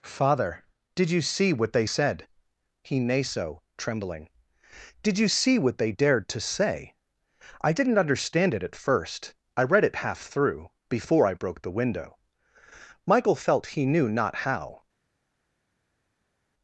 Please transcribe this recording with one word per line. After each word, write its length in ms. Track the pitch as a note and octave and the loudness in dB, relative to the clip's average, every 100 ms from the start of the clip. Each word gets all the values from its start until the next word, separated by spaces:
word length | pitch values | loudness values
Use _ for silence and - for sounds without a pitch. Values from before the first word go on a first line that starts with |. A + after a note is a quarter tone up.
"Father, 600 | - - C#3 C#3 G2 E2 _ _ _ | -18 0 2 2 0 -6 _ _ _
did 160 | - F3+ | -2 0
you 100 | F3 | 0
see 320 | C#3+ - G3 | -2 0 0
what 200 | C3 A2+ | 2 2
they 120 | B2 | 2
said?" 460 | A2 - C#3 F2+ - _ _ _ _ _ | 0 0 -2 -2 -12 _ _ _ _ _
he 160 | - C3+ | -4 -2
naso, 640 | A#2+ C3 C3 A2+ E2 D2 _ - | 0 0 -2 -4 -6 -8 _ -10
trembling. 520 | - A2 G2 D#2+ D#2+ _ _ _ _ - - _ | -6 -4 -6 -8 -14 _ _ _ _ -20 -20 _
"Did 160 | G#3+ G3 | -2 2
you 80 | |
see 320 | A3 - - B3+ | 0 2 2 4
what 220 | B2+ A2 | 2 0
they 120 | A2 | -2
dared 380 | G2+ C#3+ B2 F2+ | 2 2 2 0
to 140 | A#2 | -8
say? 540 | - - G3 D#2+ C#2 _ _ _ _ _ - - | -6 -2 -2 -2 -10 _ _ _ _ _ -20 -4
I 100 | - | -2
didn't 260 | E3 B3+ G#3+ | 0 2 2
understand 560 | D#3+ C3 - D#3+ F#3 | 2 0 0 2 2
it 100 | G#2+ | 0
at 120 | F2 | -6
first. 600 | - - A#2+ D#2 - - _ _ | -6 0 0 0 -12 -16 _ _
I 80 | - | -2
read 220 | B2+ G3+ | 2 4
it 180 | D#3+ - | 2 -2
half 160 | A#2 F#2+ | -8 -8
through 500 | - C#3 C#3 D2+ E2+ _ _ | -6 0 0 -2 -14 _ _
before 360 | A#2 - D#3+ | -6 2 4
I 80 | G#2 | 4
broke 280 | F#2 F#2+ F2 | 2 -6 -6
the 180 | F#2 F#2+ | -6 -2
window." 400 | B2 F2 C#2+ _ _ _ _ _ - - - - - | -2 -4 -10 _ _ _ _ _ -20 -20 -20 -12 2
Michael 300 | A3+ A#3 D3+ | 2 4 0
felt 420 | - C#3 - - | 2 0 0 -2
he 60 | |
knew 240 | C3+ E3 A#2+ | 0 2 2
not 260 | A2+ G#2+ - | 0 -2 -4
how. 400 | C3+ A#2 C#2+ - _ _ _ _ _ _ _ _ _ _ _ _ _ _ _ _ _ _ | -4 -4 -8 -16 _ _ _ _ _ _ _ _ _ _ _ _ _ _ _ _ _ _